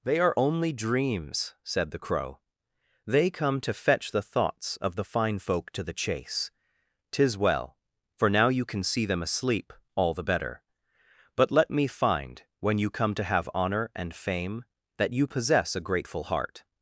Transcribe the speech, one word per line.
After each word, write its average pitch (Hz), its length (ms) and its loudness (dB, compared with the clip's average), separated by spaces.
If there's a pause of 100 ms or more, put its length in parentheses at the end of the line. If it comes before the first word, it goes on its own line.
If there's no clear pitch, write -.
"They 147 160 0
are 175 180 4
only 165 340 2
dreams," 113 880 -2
said 85 300 -2
the - 60 -8
Crow. 69 420 -4 (640)
"They 147 240 4
come 139 320 -2
to 110 120 -2
fetch - 380 0
the 107 100 0
thoughts - 560 -2
of 90 180 -2
the 98 80 -4
fine 110 360 0
folk 87 320 -2
to 98 120 -6
the 82 100 -8
chase; - 580 -4 (600)
'tis 131 240 2
well, 80 400 0 (400)
for 107 140 2
now 107 180 6
you 127 160 2
can 104 180 -4
see 113 240 0
them 92 160 0
asleep - 520 -2 (220)
all 85 180 2
the 85 160 -4
better. 67 320 -2 (720)
But 131 160 4
let 131 180 4
me 143 160 2
find, 76 580 -2 (160)
when 107 180 2
you 104 120 2
come 107 260 0
to 107 80 -2
have 90 300 0
honor 95 420 0
and 87 180 -6
fame, 95 500 -6 (340)
that 101 140 2
you 135 140 2
possess 120 480 0
a 90 140 -6
grateful 87 360 -2
heart." - 400 -4 (180)